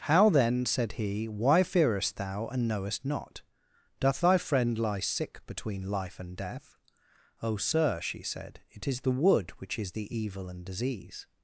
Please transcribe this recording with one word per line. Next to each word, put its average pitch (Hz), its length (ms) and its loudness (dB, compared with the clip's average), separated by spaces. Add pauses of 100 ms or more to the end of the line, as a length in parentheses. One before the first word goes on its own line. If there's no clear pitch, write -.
"How 185 260 6
then," 123 340 4
said 120 280 0
he, 104 340 -2
"why 117 340 4
fearest 131 540 2
thou, 101 320 -4
and 123 200 0
knowest 104 380 -2
not? 135 380 -4 (560)
doth - 240 2
thy 185 160 6
friend 120 400 2
lie 104 240 0
sick - 440 -6
between 98 460 -6
life 95 280 -4
and 90 180 -10
death?" 101 400 -8 (640)
"O 113 160 0
Sir," 131 420 0
she - 220 -8
said, - 480 -10
"it - 180 -8
is 127 140 -4
the 127 100 2
Wood 131 460 2
which - 200 -8
is 101 140 -4
the 107 240 -6
evil 98 320 -4
and 90 160 -10
disease." 95 640 -6 (160)